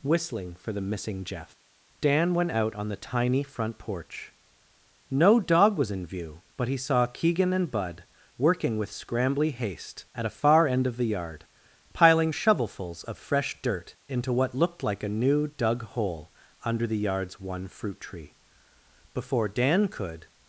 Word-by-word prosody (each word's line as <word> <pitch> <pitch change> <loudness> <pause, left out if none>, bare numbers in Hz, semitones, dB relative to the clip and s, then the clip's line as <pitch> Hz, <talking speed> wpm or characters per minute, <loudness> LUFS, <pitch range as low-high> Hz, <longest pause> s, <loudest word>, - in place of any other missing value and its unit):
Whistling 145 - -1
for 100 +5 -7
the 100 - -4
missing 100 0 -4
Jeff, - - -10 0.5
Dan 155 +5 +4
went 175 -1 +1
out 110 -5 0
on 105 0 -5
the 105 - -4
tiny 125 +5 0
front 115 -5 -5
porch. 95 -8 -9 0.8
No 180 - +7
dog 200 +3 +5
was 130 -8 0
in 95 -2 -5
view. 85 -2 -9
But 125 -3 -2
he 135 - 0
saw 130 -2 +2
Keegan 170 +8 +1
and 185 -5 0
Bud 90 -5 -4 0.3
working 150 -5 +2
with 105 -1 -3
scrambly 135 +6 0
haste 115 - -7
at 115 - -4
a 110 0 -5
far 150 +3 +6
end 130 0 +1
of 125 -1 -2
the 120 - +1
yard, 85 -8 -5 0.5
piling 165 -1 +7
shovelfuls 100 - 0
of 115 - -8
fresh 140 0 -1
dirt 100 -9 -3 0.2
into 130 -1 -2
what 130 +1 +1
looked 170 +5 0
like 100 -1 -2
a 105 - -3
new 135 +8 +2
dug 120 -5 -1
hole 95 -7 -5 0.3
under 115 0 0
the 110 -1 -2
yard's 95 -2 -3
one 95 -1 -7
fruit 100 0 -8
tree. 80 -5 -13 0.8
Before 125 -3 -1
Dan 140 - +3
could 85 - -8
120 Hz, 165 wpm, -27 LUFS, 100-145 Hz, 0.8 s, No